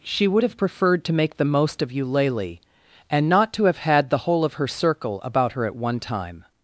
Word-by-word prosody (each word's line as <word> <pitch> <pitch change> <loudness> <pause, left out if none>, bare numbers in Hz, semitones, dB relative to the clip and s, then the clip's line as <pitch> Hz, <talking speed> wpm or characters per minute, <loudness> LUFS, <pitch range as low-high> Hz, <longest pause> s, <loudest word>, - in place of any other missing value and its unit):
She 205 - +1
would 215 +4 +3
have 245 - -1
preferred 180 -3 +1
to 165 - -1
make 155 -1 0
the 145 - +1
most 145 +1 +1
of 125 - -3
Eulalie, 130 -10 -2 0.5
and 150 +2 +2
not 210 +4 +4
to 210 -2 +1
have 175 -6 +3
had 145 -3 +2
the 145 - +2
whole 165 +3 0
of 150 - -3
her 140 -3 -2
circle 125 - -2
about 130 -2 0
her 120 -3 -3
at 105 - -5
one 120 0 -3
time. 90 -8 -8
145 Hz, 225 wpm, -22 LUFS, 120-170 Hz, 0.5 s, not